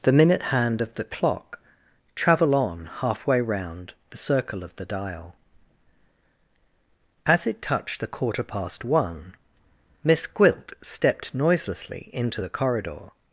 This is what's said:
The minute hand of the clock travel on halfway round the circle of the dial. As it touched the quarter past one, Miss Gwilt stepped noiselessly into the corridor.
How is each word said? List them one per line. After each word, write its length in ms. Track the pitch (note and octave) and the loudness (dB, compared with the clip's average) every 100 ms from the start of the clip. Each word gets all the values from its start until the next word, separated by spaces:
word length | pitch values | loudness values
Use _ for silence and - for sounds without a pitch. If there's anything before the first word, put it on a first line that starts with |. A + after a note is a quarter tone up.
The 80 | - | 6
minute 320 | C#3 D#3+ F3+ | 6 6 4
hand 380 | - C3 A#2+ A2+ | 2 0 2 0
of 140 | A2+ | -2
the 80 | - | -4
clock 560 | G#2+ - D#3+ G2 _ - _ _ _ _ _ | -10 0 0 0 _ -20 _ _ _ _ _
travel 400 | - - E3 D#3 | -2 2 4 4
on 340 | C#3 A2+ E2+ E2 - | 4 2 -4 -12 -4
halfway 380 | B2+ G#2+ - B2+ | -2 -2 0 0
round 540 | A#2 G2+ F2+ E2+ F2+ - _ | 2 -2 -4 -8 -14 -18 _
the 60 | - | -8
circle 460 | - C#3 B2 G2 | 0 0 -2 -10
of 120 | F2 - | -10 -12
the 80 | |
dial. 500 | F2+ G2 G2 E2 E2 - _ _ _ _ _ _ _ _ _ _ _ _ _ _ _ _ _ _ - | -8 -6 -6 -8 -14 -18 _ _ _ _ _ _ _ _ _ _ _ _ _ _ _ _ _ _ 2
As 200 | E3+ - | 2 2
it 140 | - | -4
touched 420 | - C3+ - - | -4 -4 -4 -8
the 80 | A#2 | -8
quarter 360 | - B2 G#2 | -4 -4 -4
past 400 | A#2 G#2 F2 - | -6 -6 -6 -6
one, 500 | A#2 D#3 F#2+ D#2+ F2 - _ _ _ _ _ _ | 0 0 0 -6 -14 -20 _ _ _ _ _ _
Miss 240 | D3+ D#3+ - | 2 2 2
Gwilt 460 | - G3 - - - | 4 4 4 -12 -14
stepped 520 | - - C#3+ - - | -10 0 0 0 -6
noiselessly 760 | B2+ D#3 F3 - F2 - F#2 - | 0 2 2 0 -6 -8 -12 -10
into 280 | - A#2+ - | -4 -4 -2
the 100 | F#2 | -6
corridor. 600 | - C3+ A#2+ F2 D2+ - _ _ | -2 0 0 -4 -10 -16 _ _